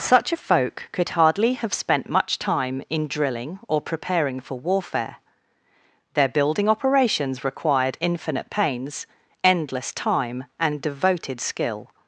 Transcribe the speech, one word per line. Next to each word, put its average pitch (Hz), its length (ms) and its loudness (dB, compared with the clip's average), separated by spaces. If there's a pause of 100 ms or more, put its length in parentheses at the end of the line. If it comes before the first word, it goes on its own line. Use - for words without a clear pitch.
Such - 300 4
a 339 60 0
folk - 540 0
could - 180 -2
hardly 175 440 4
have 233 220 -4
spent - 340 -2
much - 300 -2
time 135 500 -2
in 156 180 0
drilling 139 600 -4
or 151 140 0
preparing 151 580 -2
for 127 180 -8
warfare. 143 600 -2 (1000)
Their 139 120 4
building 151 400 2
operations 214 760 2
required 135 560 0
infinite 165 500 -2
pains, 143 580 -2 (360)
endless 160 480 0
time, 131 540 -2 (120)
and 151 240 -2
devoted 143 600 -2
skill. 110 480 -4 (180)